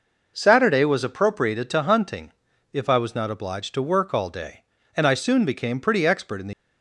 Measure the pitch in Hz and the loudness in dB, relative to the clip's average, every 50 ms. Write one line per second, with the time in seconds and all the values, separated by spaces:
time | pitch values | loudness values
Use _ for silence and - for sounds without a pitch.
0 | _ _ _ _ _ _ _ - - 202 220 262 269 214 143 131 147 151 143 123 | _ _ _ _ _ _ _ 0 4 6 6 6 6 4 4 4 4 2 2 0
1 | 123 120 - - 196 214 208 - 131 110 107 113 127 - - 160 143 165 214 226 | 0 -4 -2 0 0 0 0 0 -2 -2 -2 -4 -4 -2 -2 -2 2 2 2 2
2 | 202 - - 87 80 78 _ _ _ _ _ _ _ _ - 143 120 - 131 123 | 2 -2 -6 -12 -12 -16 _ _ _ _ _ _ _ _ -8 -4 0 2 2 2
3 | 117 113 - 120 110 107 107 101 104 92 92 101 107 - - 139 131 151 180 190 | 2 -2 -4 -6 -4 -4 -6 -6 -6 -8 -6 -8 -10 -6 -6 -4 -2 0 0 -2
4 | 185 190 - 113 95 87 80 92 80 69 - - _ _ _ _ _ _ _ - | 0 0 -2 -2 -2 -4 -6 -10 -10 -10 -12 -20 _ _ _ _ _ _ _ 0
5 | 151 139 135 - - - 254 262 220 143 117 - - 117 120 131 - - 226 196 | 2 2 2 2 0 0 2 2 2 0 -2 -2 -4 -4 -4 -2 -2 -2 0 2
6 | 151 165 190 - - - 107 98 95 98 101 _ _ _ _ _ | 2 0 0 0 -4 -10 -10 -10 -8 -12 -12 _ _ _ _ _